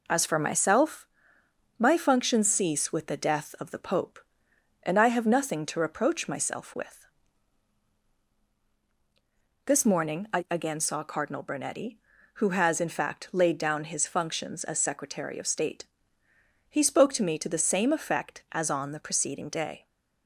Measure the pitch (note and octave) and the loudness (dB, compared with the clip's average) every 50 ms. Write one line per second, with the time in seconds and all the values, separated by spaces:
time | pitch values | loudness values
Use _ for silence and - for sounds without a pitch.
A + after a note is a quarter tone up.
0 | _ - D#3+ E3+ - - E3 D#3 D3 - E3+ - - G3 G3 A#3+ D#4 D#4 - - | _ -2 0 0 0 0 0 0 0 0 0 0 4 4 6 6 4 2 0 -14
1 | - _ _ _ _ _ _ _ _ _ _ _ _ _ _ _ A3+ B3+ E4 E4 | -20 _ _ _ _ _ _ _ _ _ _ _ _ _ _ _ 4 4 4 4
2 | - D4 C4 B3+ - - C4 A3 G#3 - - - G3 E3 D3 C#3+ - - - D#3+ | 4 4 2 4 2 2 2 2 4 2 2 2 0 0 0 -2 -2 -2 -4 -4
3 | - - D3+ C#3+ - D3 D3+ D3 - - - - - - - - - - G3 E3 | -4 -4 -6 -2 0 0 0 0 -2 -10 -12 -12 -12 -10 -10 -12 -4 0 0 0
4 | - - _ - _ _ _ _ _ _ _ _ _ _ _ _ _ - F3+ G#3 | 0 -2 _ -20 _ _ _ _ _ _ _ _ _ _ _ _ _ 2 4 6
5 | A3 B3 A#3 B3 A3+ A3 A3+ C4+ C#4 - E3+ D3+ D#3 - - E3 D#3+ D#3 - - | 6 6 4 2 2 4 4 4 2 0 -4 -4 -4 -4 -2 -2 -2 -2 -2 0
6 | A3 D4 E4+ - - - - - - - - - - - - - - - - - | 0 0 0 0 -6 -6 -4 -4 -4 -4 -4 -6 -10 -10 -10 -10 -10 -10 -12 -20
7 | - _ _ _ _ _ _ _ _ _ _ _ _ _ _ _ _ _ _ _ | -20 _ _ _ _ _ _ _ _ _ _ _ _ _ _ _ _ _ _ _
8 | _ _ _ _ _ _ _ _ _ _ _ _ _ _ _ _ _ _ _ _ | _ _ _ _ _ _ _ _ _ _ _ _ _ _ _ _ _ _ _ _
9 | _ _ _ _ _ _ _ _ _ _ _ _ _ - C#4+ C#4+ - A#3 F#3+ E3+ | _ _ _ _ _ _ _ _ _ _ _ _ _ 2 2 4 4 4 4 4
10 | D#3+ D#3 D3+ E3 G#3 A3 - F3+ F3 _ E3+ E3+ E3+ D#3+ D3+ D#3 - - D3+ D3+ | 2 -2 -4 -6 -6 -4 -4 -4 -2 _ -4 -4 -2 -4 -4 -4 -4 -4 -4 -6
11 | D3+ - - D#3 D3 C#3+ C#3+ C3 - - C#3 C#3 C3 C3 - - - B3 - _ | -8 -6 -4 -6 -4 -4 -6 -10 -8 -8 -10 -8 -8 -8 -8 -8 -10 -10 -12 _
12 | _ _ _ _ - _ _ - A3 G3 F3+ G3 F3 E3 E3 - E3+ E3 - - | _ _ _ _ -20 _ _ -2 -2 0 2 4 2 2 2 2 -2 -4 -2 -2
13 | D3 - - _ - - - F#3 F3+ E3+ D#3+ D#3+ D#3+ D#3 D3+ D3 D#3 D#3 E3+ D3 | -4 -4 -4 _ -14 -6 2 4 4 4 4 0 0 -2 -2 -2 -4 -8 -4 -4
14 | - - - F3+ E3 D#3+ - - - - - E3 - - D#3 - - D3+ C#3+ - | -4 -2 -2 -4 -2 -2 -6 -8 -8 -8 -10 -10 -8 -6 -4 -2 -2 -2 -4 -8
15 | C#3 C#3 - - C#3 C#3 - - F#3+ - - - D#3+ C#3+ - _ - _ _ _ | -12 -12 -10 -10 -8 -8 -8 -6 -6 -4 -2 -2 -2 -4 -4 _ -18 _ _ _
16 | _ _ _ _ _ _ _ _ _ _ _ _ _ _ - D4+ D4 - - E4+ | _ _ _ _ _ _ _ _ _ _ _ _ _ _ 0 2 2 4 6 6
17 | C4+ C#4 C4+ - G#3+ E3+ D#3 D3+ - D#3+ E3 D#3+ - - - F#3 G#3+ C4+ D#4 - | 6 6 6 0 0 0 0 -2 -4 -4 -2 0 0 2 2 2 2 2 0 0
18 | - - E3 B2+ - - _ - _ _ - D#3+ D#3+ - D3+ C#3 C#3 C#3+ D3 D3+ | 0 -2 -2 -2 -2 -6 _ -20 _ _ -6 -4 -2 -2 -2 -2 -4 -6 -10 -12
19 | _ - - - - - C#3+ - - D3+ - D#3+ D#3 - D3 - _ _ _ _ | _ -4 -2 -2 -2 -2 -6 -8 -8 -8 -6 -6 -6 -6 -8 -14 _ _ _ _
20 | _ _ _ _ _ | _ _ _ _ _